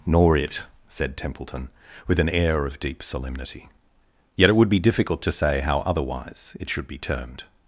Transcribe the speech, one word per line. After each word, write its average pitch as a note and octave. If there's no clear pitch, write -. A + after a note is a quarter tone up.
"Nor E2
it," -
said C2+
Templeton, -
with E2+
an D#2+
air D#2+
of C#2+
deep -
solemnity, C2
"yet F#2
it G#2+
would A2+
be G2+
difficult F2+
to -
say C#2+
how C#2+
otherwise C2+
it -
should -
be C#2
termed. B1